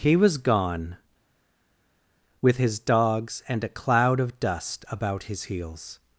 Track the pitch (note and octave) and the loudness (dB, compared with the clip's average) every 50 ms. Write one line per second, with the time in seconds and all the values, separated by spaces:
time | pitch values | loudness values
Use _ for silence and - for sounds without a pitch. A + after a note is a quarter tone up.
0 | - D3 D#3+ F3 G#3 G3+ D#3 C3+ - B2+ A2+ G2+ F#2 F2+ F2 E2+ E2 E2 F2 - | 4 4 4 6 4 2 2 0 0 2 2 2 2 0 -4 -4 -6 -8 -10 -14
1 | _ _ _ _ _ _ _ _ _ _ _ _ _ _ _ _ _ _ _ _ | _ _ _ _ _ _ _ _ _ _ _ _ _ _ _ _ _ _ _ _
2 | _ _ _ _ _ _ _ _ - B2+ B2 B2+ B2+ A#2 G#2+ G#2 _ - A#2+ A2+ | _ _ _ _ _ _ _ _ 2 2 4 4 0 0 0 -2 _ 2 4 4
3 | A#2 A2 A2 A2+ A2+ A2+ - - _ - B2+ A2+ G#2+ A2 _ - - C3 B2 A#2 | 4 2 0 -2 -4 -8 -12 -14 _ -6 -4 -4 -4 -6 _ -8 -2 2 4 4
4 | B2 B2+ C3 C3 B2+ A#2+ - _ - G#2 F2 E2 - - - - - - A2 G2 | 4 4 2 0 -2 -4 -4 _ -2 -2 -2 -4 -6 -12 -12 -14 -12 -12 -8 -4
5 | G#2+ G2+ G2 F#2+ - - G#2 - - - G2+ F2+ E2+ D#2+ D#2+ D#2 - - - _ | -4 -4 -4 -6 -8 -10 -10 -10 -8 -8 -8 -8 -6 -8 -12 -14 -16 -18 -20 _
6 | _ _ _ | _ _ _